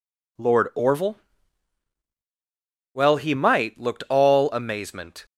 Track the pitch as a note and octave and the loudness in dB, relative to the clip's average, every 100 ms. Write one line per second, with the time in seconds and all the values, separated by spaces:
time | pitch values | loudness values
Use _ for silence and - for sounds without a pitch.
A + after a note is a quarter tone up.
0 | _ _ _ - A#2+ A#2 G2+ - B2 C#3+ | _ _ _ -4 2 2 2 0 0 0
1 | G3 G#3+ _ _ _ _ _ _ _ _ | -4 -8 _ _ _ _ _ _ _ _
2 | _ _ _ _ _ _ _ _ _ C3 | _ _ _ _ _ _ _ _ _ 0
3 | C#3+ D3 D3 C3+ F#3 B3 A2 - A#2+ - | 0 2 -2 0 2 0 -2 -6 -8 -8
4 | - C3+ C#3 C#3 C#3+ A#2+ A#2 G#2+ G2 G2 | -2 2 4 4 0 -4 -6 -8 -10 -14
5 | E2+ - - | -16 -18 -20